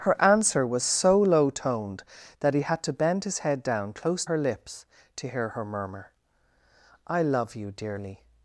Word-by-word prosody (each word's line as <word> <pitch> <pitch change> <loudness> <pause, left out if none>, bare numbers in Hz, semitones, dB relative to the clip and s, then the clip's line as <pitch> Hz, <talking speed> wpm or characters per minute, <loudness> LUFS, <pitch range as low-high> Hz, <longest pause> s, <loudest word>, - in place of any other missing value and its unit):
Her - - +2
answer 200 -8 +5
was 125 0 -2
so 185 +2 +5
low 160 -8 +5
toned 110 -8 -5 0.4
that 145 0 +1
he 145 - +2
had 165 +2 -2
to 155 - -3
bend 165 +7 0
his 200 -3 -3
head 145 -3 -2
down 105 -3 -3
close 165 +8 -2
her 165 -2 -1
lips 145 -3 -5 0.3
to 135 - -8
hear 120 -3 -4
her 115 +1 -8
murmur: 100 -2 -9 0.9
"I 170 0 0
love 125 -7 -1
you 105 -3 -10
dearly. 100 - -11
135 Hz, 180 wpm, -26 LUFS, 105-165 Hz, 0.9 s, answer